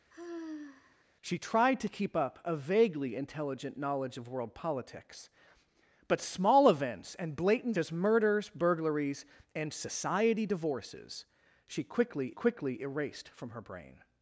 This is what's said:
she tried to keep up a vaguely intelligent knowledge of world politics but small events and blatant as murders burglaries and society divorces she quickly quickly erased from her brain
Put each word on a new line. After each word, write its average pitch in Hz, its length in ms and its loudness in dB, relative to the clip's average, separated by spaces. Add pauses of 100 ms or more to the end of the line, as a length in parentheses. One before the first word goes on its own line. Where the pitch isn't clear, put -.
(1200)
she - 160 -4
tried 247 440 2
to 208 80 -2
keep - 260 -4
up 143 300 0
a 165 100 -2
vaguely 151 600 2
intelligent 139 640 -6
knowledge 135 400 -4
of 120 120 -12
world 123 240 -6
politics - 760 -8 (800)
but 170 140 2
small 254 480 6
events 131 460 0
and 160 200 -6
blatant 214 420 2
as 165 160 -2
murders 208 560 2
burglaries 156 760 0 (300)
and 151 180 -4
society 208 760 2
divorces 156 760 -4 (420)
she - 160 -4
quickly 147 520 0
quickly 151 520 -2
erased 139 460 -6
from - 240 -14
her 113 100 -12
brain 78 420 -14 (180)